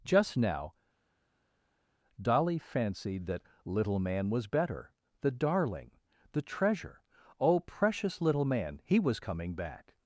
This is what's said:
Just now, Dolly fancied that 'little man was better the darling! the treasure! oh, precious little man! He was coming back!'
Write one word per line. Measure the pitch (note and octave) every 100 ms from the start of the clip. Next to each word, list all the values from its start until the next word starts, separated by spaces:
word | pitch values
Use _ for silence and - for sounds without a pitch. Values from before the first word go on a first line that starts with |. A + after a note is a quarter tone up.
Just | - F#3+ G#3+
now, | B2+ A2 D2 C#2+ _ _ _ _ _ _ _ _ _ _ _ _ _ _ -
Dolly | G#2+ B2 E3+ E3
fancied | - C3+ G#2+ F#2+ G2+ F#2+ F2+
that | F2+ _ _
'little | - G2 G#2 G2
man | F#2 F#2+ G2
was | A#2
better | G#2 C#3+ E3+ C2+ - _ _ _
the | C#3
darling! | B2 D3+ F#3 C#3 E2 A#1+ _ _ _ _
the | D3+
treasure! | - - G3+ G#3 - - _ _ - _
oh, | C#3 F3
precious | - - G#3 - G3 -
little | D#3+ C#3+
man! | C#3 B2+ D#2 D2
He | _ G#3+
was | D#3+ A2+
coming | - E2+ F2
back!' | E2 E2+ - - _